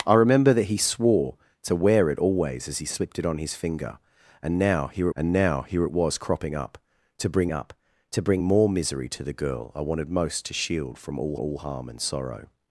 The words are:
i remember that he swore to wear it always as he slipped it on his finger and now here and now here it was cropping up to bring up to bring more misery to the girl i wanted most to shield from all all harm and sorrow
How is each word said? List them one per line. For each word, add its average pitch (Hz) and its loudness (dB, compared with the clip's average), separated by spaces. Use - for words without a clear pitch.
i 104 6
remember 131 6
that 113 4
he 101 0
swore 98 2
to - 0
wear 95 4
it 71 -2
always 82 0
as 73 -8
he 78 -6
slipped - -6
it 85 -4
on 80 0
his 76 -6
finger 73 -6
and 85 0
now 90 2
here 90 -2
and 82 -2
now 87 2
here 87 -2
it 69 -2
was 82 0
cropping 78 -4
up 71 -8
to 98 -2
bring 87 2
up 73 -8
to 95 -2
bring 92 2
more 101 4
misery 73 -2
to - -10
the 71 -6
girl 64 -6
i 73 -8
wanted 80 -4
most 85 -2
to - -10
shield 73 -4
from 71 -8
all 71 -4
all 71 -4
harm 67 -8
and 58 -14
sorrow 64 -6